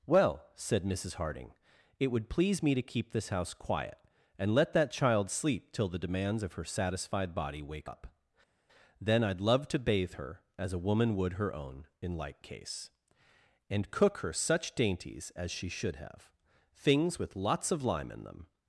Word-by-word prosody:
"Well," -, -, +5 dB
said -, -, 0 dB
Missus 95 Hz, -2 st, -3 dB
Harding, -, -, -6 dB, 0.5 s
"it 135 Hz, -, +3 dB
would 120 Hz, -4 st, -1 dB
please 180 Hz, 0 st, +2 dB
me 145 Hz, -2 st, +5 dB
to 130 Hz, -, +2 dB
keep 115 Hz, -2 st, -4 dB
this 115 Hz, -2 st, -2 dB
house 90 Hz, -4 st, -2 dB
quiet, -, -, -4 dB, 0.4 s
and 100 Hz, +3 st, +1 dB
let 155 Hz, +3 st, +5 dB
that 155 Hz, -6 st, +5 dB
child 115 Hz, -9 st, +3 dB
sleep 150 Hz, +5 st, 0 dB
till 110 Hz, -5 st, 0 dB
the 90 Hz, +1 st, -5 dB
demands 95 Hz, +5 st, -1 dB
of 95 Hz, -4 st, -5 dB
her 85 Hz, -, -7 dB
satisfied 95 Hz, +1 st, -2 dB
body 75 Hz, -2 st, -4 dB
wake 75 Hz, 0 st, -10 dB
up. -, -, -14 dB, 0.9 s
Then 110 Hz, +3 st, +5 dB
I'd 95 Hz, -3 st, 0 dB
love 125 Hz, +8 st, +4 dB
to 160 Hz, -, +1 dB
bathe 100 Hz, -7 st, +1 dB
her 70 Hz, -8 st, -11 dB, 0.2 s
as 95 Hz, 0 st, -3 dB
a 90 Hz, 0 st, -5 dB
woman 110 Hz, +2 st, +4 dB
would 90 Hz, -1 st, -1 dB
her 100 Hz, -3 st, -2 dB
own, 70 Hz, -2 st, -11 dB, 0.2 s
in 90 Hz, -2 st, -4 dB
like 70 Hz, -1 st, -9 dB
case; -, -, -9 dB, 0.8 s
and 100 Hz, -1 st, -1 dB
cook 205 Hz, 0 st, +4 dB
her -, -, -4 dB
such 165 Hz, 0 st, +1 dB
dainties 95 Hz, -8 st, -1 dB
as 90 Hz, 0 st, -7 dB
she 90 Hz, +1 st, -4 dB
should 85 Hz, -, -4 dB
have: -, -, -16 dB, 0.4 s
things 150 Hz, +5 st, +4 dB
with -, -, -6 dB
lots 105 Hz, -, +1 dB
of 170 Hz, -8 st, 0 dB
lime 80 Hz, -, -1 dB
in -, -, -13 dB
them. -, -, -16 dB
100 Hz, 185 wpm, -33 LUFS, 90-125 Hz, 0.9 s, Well